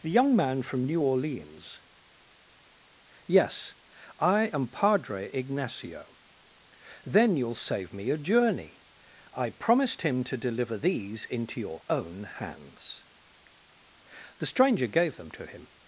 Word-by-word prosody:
"The 160 Hz, -, -5 dB
young 255 Hz, +8 st, +6 dB
man 130 Hz, -, +2 dB
from 130 Hz, 0 st, -2 dB
New 160 Hz, +6 st, 0 dB
Orleans? 130 Hz, -, -2 dB, 1.5 s
Yes. -, -, +3 dB, 0.4 s
I 205 Hz, +7 st, +4 dB
am 135 Hz, -6 st, -2 dB
Padre 135 Hz, -, +1 dB
Ignacio." 135 Hz, -1 st, -6 dB, 0.9 s
"Then 210 Hz, -6 st, +5 dB
you'll 120 Hz, -2 st, -2 dB
save 95 Hz, -4 st, -3 dB
me 100 Hz, +5 st, -4 dB
a 150 Hz, -, 0 dB
journey. 230 Hz, +9 st, +1 dB, 0.5 s
I -, -, -2 dB
promised 245 Hz, -2 st, +2 dB
him 125 Hz, -6 st, +1 dB
to 130 Hz, -, -4 dB
deliver 120 Hz, -2 st, -2 dB
these 110 Hz, -, -2 dB
into 115 Hz, -1 st, -5 dB
your 80 Hz, -7 st, -7 dB
own 90 Hz, +5 st, -3 dB
hands." -, -, -10 dB, 1.3 s
The -, -, -4 dB
stranger 255 Hz, -5 st, +4 dB
gave 165 Hz, -3 st, +1 dB
them 80 Hz, -2 st, -14 dB
to -, -, -11 dB
him. -, -, -16 dB
135 Hz, 125 wpm, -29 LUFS, 115-185 Hz, 1.5 s, young